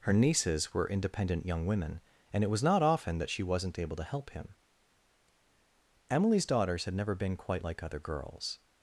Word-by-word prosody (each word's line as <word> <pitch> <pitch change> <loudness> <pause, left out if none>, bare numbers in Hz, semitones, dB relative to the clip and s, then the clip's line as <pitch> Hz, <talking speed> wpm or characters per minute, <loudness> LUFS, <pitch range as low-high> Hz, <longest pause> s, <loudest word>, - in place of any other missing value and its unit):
Her 100 - +2
nieces 105 - +4
were - - 0
independent 95 -2 -2
young 85 -2 -2
women, 95 -6 -2 0.3
and 105 - +2
it 105 - +1
was 110 +4 +1
not 185 +2 +6
often 155 - +3
that - - -3
she 110 -3 -2
wasn't 90 -1 -2
able 85 -2 -4
to - - -5
help 140 0 -7
him. 100 -2 -13 1.5
Emily's 205 -3 +5
daughters 90 -9 +1
had - - -5
never 105 +1 -1
been 95 -1 -3
quite 95 0 -4
like 85 0 -7
other 75 -2 -7
girls. - - -6
95 Hz, 185 wpm, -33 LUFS, 90-110 Hz, 1.5 s, not